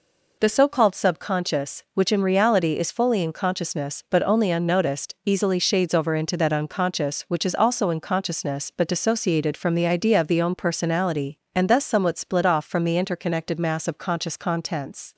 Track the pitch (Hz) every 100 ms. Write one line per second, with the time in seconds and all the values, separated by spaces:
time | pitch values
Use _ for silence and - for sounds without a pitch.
0 | _ _ _ _ 214 - 285 - 214 -
1 | 190 170 - 185 175 151 143 - _ -
2 | 190 202 190 190 220 208 165 151 165 -
3 | 247 220 165 - 185 185 165 156 143 -
4 | _ 180 - 226 202 170 170 185 160 139
5 | - - - 196 196 185 - 190 175 170
6 | 156 156 156 170 156 151 151 - 185 -
7 | 143 - - 170 185 - 226 247 190 160
8 | - 190 - 165 151 139 - - 170 175
9 | - 233 185 160 151 151 175 170 170 175
10 | 220 208 156 170 170 180 170 160 165 165
11 | 185 156 139 - _ 185 185 254 - 214
12 | 180 - - 180 185 160 - 175 170 170
13 | 180 180 175 165 - 160 170 160 - 151
14 | - 170 170 - 190 165 - 156 135 -
15 | -